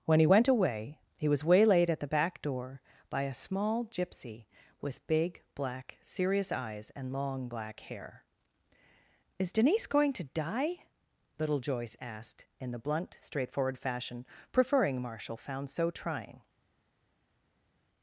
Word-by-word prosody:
When 160 Hz, 0 st, +6 dB
he 160 Hz, -, +8 dB
went 200 Hz, +9 st, +8 dB
away, 150 Hz, -, +2 dB, 0.2 s
he 150 Hz, -, 0 dB
was 145 Hz, 0 st, +2 dB
waylaid 180 Hz, -1 st, +7 dB
at 165 Hz, -, +1 dB
the 145 Hz, -, -4 dB
back 155 Hz, +5 st, +1 dB
door 130 Hz, -1 st, -5 dB, 0.3 s
by 135 Hz, -, -1 dB
a 135 Hz, -1 st, -3 dB
small 210 Hz, -, 0 dB
gypsy 175 Hz, -, -5 dB, 0.4 s
with 145 Hz, -3 st, -7 dB
big, 160 Hz, +2 st, +1 dB
black, 130 Hz, -2 st, -6 dB
serious 195 Hz, 0 st, 0 dB
eyes 110 Hz, -3 st, -5 dB
and 130 Hz, -2 st, -7 dB
long 135 Hz, -2 st, -3 dB
black 110 Hz, -2 st, -7 dB
hair. -, -, -11 dB, 1.2 s
"Is 185 Hz, -2 st, 0 dB
Denise 290 Hz, -, +5 dB
going 290 Hz, -1 st, +4 dB
to 180 Hz, -, -3 dB
die?" 220 Hz, -, -3 dB, 0.5 s
Little 150 Hz, -1 st, 0 dB
Joyce 120 Hz, -3 st, -2 dB
asked 115 Hz, -2 st, -7 dB
in 125 Hz, -1 st, -5 dB
the 120 Hz, -, -6 dB
blunt, 150 Hz, +8 st, -3 dB
straightforward 130 Hz, -1 st, -2 dB
fashion 125 Hz, -1 st, -4 dB, 0.3 s
Preferring 255 Hz, -, +4 dB
Marshall 115 Hz, -2 st, -7 dB
found 135 Hz, +3 st, -7 dB
so 170 Hz, +3 st, +1 dB
trying. -, -, -7 dB
145 Hz, 140 wpm, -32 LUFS, 125-185 Hz, 1.2 s, he